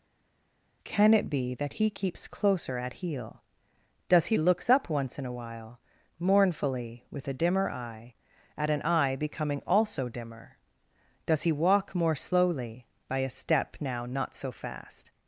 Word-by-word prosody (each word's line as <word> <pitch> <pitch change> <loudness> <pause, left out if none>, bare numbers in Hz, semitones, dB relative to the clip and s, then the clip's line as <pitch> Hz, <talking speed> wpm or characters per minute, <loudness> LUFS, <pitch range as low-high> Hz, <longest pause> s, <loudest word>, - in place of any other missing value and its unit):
Can 215 +1 +5
it 220 - +3
be 125 -4 -2
that 145 +1 -4
he 215 0 +2
keeps 195 -3 -4
closer 190 - 0
at 125 +1 -5
heel? 145 -11 -6 0.7
Does 175 -2 +6
he 220 - +2
looks 180 +7 +2
up 260 -5 +5
once 140 -5 -2
in 135 - -4
a 125 - -5
while, 115 -1 -10 0.4
mournfully, 145 -11 +1
with 140 -2 -8
a 135 - -2
dimmer 175 +7 +1
eye, 115 -1 -9 0.4
at 150 0 -1
an 150 -1 +1
eye 155 -5 +2
becoming 150 0 -3
also 205 - +2
dimmer 115 -1 -11 0.7
does 155 - +3
he 165 - +2
walk 190 +7 +2
more 165 -3 +2
slowly, 135 -9 0 0.2
by 135 - -2
a 135 0 0
step 150 +3 0
now 125 -4 -3
not 130 +2 -4
so - - -1
fast? - - -10
145 Hz, 155 wpm, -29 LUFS, 125-180 Hz, 0.7 s, Does